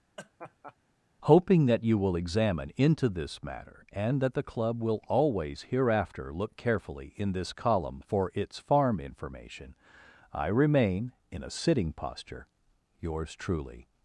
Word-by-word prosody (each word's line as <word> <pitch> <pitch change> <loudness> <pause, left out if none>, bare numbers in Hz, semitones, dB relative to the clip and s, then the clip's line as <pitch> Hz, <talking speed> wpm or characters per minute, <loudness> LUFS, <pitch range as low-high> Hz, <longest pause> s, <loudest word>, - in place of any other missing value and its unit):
Hoping 170 -1 +7
that 115 -1 +3
you 115 -2 +3
will 95 -2 +1
examine 85 -4 -1
into 140 0 +4
this 80 - -6
matter, - - -13
and 120 +8 -1
that 130 -1 +1
the 145 - -2
club 115 -1 -3
will 110 -2 -1
always 70 -2 0
hereafter 105 - 0
look 100 +7 -6
carefully 95 - -4
in 100 -2 -3
this 90 -1 -5
column 65 +2 -1
for 95 -4 0
its 100 - -5
farm 140 -6 +2
information, 70 -3 -14 0.6
I - - -3
remain, 125 -2 +3 0.2
in - - -10
a - - -12
sitting 105 - 0
posture, - - -11 0.5
yours 80 -1 -6
truly. 70 -10 -7
105 Hz, 135 wpm, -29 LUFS, 85-125 Hz, 0.6 s, Hoping